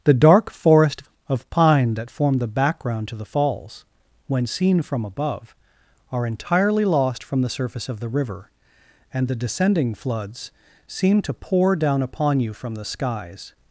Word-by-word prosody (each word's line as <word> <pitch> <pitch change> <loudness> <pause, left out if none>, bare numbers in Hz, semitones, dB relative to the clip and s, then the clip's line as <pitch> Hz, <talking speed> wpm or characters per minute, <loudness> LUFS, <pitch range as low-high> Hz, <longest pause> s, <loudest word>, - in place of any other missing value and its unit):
The 145 - +7
dark 160 - +7
forest 155 -3 +4 0.3
of 130 -4 -3
pine 150 -8 +4
that 110 +2 -7
form 140 -2 0
the 120 - -2
background 120 -3 -2
to 115 - -10
the 110 0 -10
Falls, 145 +2 -3 0.4
when 125 -3 -1
seen 185 - +2
from 140 -7 -5
above, 115 +3 -6 0.6
are 125 -1 -2
entirely 185 - +1
lost 135 -9 +1
from 135 -2 -2
the 125 - -1
surface 125 -3 -5
of 125 -5 -7
the 115 - -6
river, 115 -8 -5 0.6
and 130 -1 -1
the 130 - -3
descending 125 - 0
floods 115 -1 -7 0.4
seem 200 +2 +2
to - - -5
pour 190 0 +1
down 140 -5 0
upon 145 +2 -1
you 115 -4 -2
from 115 +1 -9
the 105 -1 -10
skies. 110 -8 -7
130 Hz, 165 wpm, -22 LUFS, 115-155 Hz, 0.6 s, The